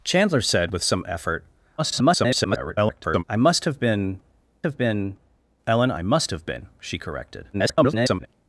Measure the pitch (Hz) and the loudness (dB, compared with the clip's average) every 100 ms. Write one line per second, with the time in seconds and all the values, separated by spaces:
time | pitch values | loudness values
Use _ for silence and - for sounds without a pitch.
0 | - 175 208 143 - 98 87 90 - 95 | 2 2 4 2 2 0 0 -2 0 -2
1 | 90 87 - 80 - _ _ - 156 - | -2 -6 -4 -6 -8 _ _ -6 -4 2
2 | 131 175 123 127 98 98 71 87 107 - | 2 4 2 0 0 -2 -2 0 0 0
3 | 85 78 85 107 147 170 175 139 120 104 | -2 -2 0 2 4 4 -2 0 0 0
4 | 95 95 _ _ _ _ 170 139 123 104 | -2 -6 _ _ _ _ -8 -2 -2 0
5 | 98 98 _ _ _ _ - 113 127 85 | -4 -8 _ _ _ _ 0 2 2 0
6 | 90 156 - 82 78 62 - _ - 82 | 0 0 0 -6 -6 -10 -12 _ -10 -10
7 | - 69 - - - 101 101 - 131 107 | -8 -10 -12 -16 -8 -2 0 4 2 2
8 | 117 95 - _ | 0 0 -4 _